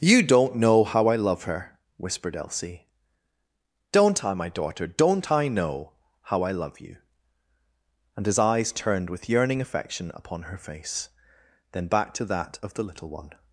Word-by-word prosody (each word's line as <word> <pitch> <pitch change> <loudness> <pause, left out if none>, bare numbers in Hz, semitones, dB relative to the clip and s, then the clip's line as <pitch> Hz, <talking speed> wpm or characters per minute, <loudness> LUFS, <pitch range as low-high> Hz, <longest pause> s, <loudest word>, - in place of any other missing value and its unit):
you 235 +8 +9
don't 130 -3 +5
know 110 -1 +6
how 110 +1 +2
I 115 - +5
love 95 -5 -1
her!" - - -8 0.2
whispered - - -6
Elsie. 90 +1 -8 1.0
"Don't 200 - +5
I, 100 - 0
my 85 -2 -5
daughter? 85 - -6
don't 175 - +2
I 150 -1 +3
know 80 - -4 0.3
how 95 -2 -1
I 90 +1 -1
love 85 -6 -7
you?" - - -18 1.2
And 100 - -6
his 105 -2 +2
eyes 110 +1 +3
turned 95 -6 -2
with 90 +4 -10
yearning 130 +3 +2
affection 125 -9 -6
upon 85 -1 -12
her 90 +4 -11
face, 75 -5 -8 0.6
then 90 -1 -6
back 105 +4 0
to - - -4
that - - -5
of 100 -1 -11
the 115 - -3
little 80 -4 -13
one. 75 - -14
105 Hz, 170 wpm, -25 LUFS, 90-125 Hz, 1.2 s, you